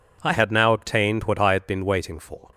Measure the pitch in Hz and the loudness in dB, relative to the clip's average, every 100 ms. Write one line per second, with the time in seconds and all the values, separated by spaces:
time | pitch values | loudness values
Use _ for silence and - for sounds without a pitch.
0 | _ _ - - 107 110 113 110 - 113 | _ _ -2 0 2 4 2 2 0 0
1 | 104 107 98 101 101 95 - 95 95 95 | 0 0 -4 0 2 0 -2 -4 -2 -2
2 | 87 78 - - - | -4 -14 -14 -18 -18